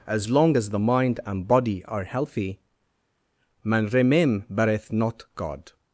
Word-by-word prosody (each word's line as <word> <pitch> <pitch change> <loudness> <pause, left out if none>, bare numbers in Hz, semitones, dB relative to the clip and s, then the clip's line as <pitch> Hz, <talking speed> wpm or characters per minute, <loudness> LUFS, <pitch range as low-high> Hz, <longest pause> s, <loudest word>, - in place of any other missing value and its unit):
As 110 +1 -2
long 150 +1 +5
as 115 -4 +1
the 105 -1 -3
mind 125 +2 +2
and 95 -3 -6
body 110 -5 +2
are 105 -3 -6
healthy, 110 -3 -5 1.0
man 110 -1 0
remem 130 - +3
bereth 110 +1 0
not 115 +1 -2
God. - - -9
110 Hz, 140 wpm, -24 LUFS, 105-125 Hz, 1.0 s, long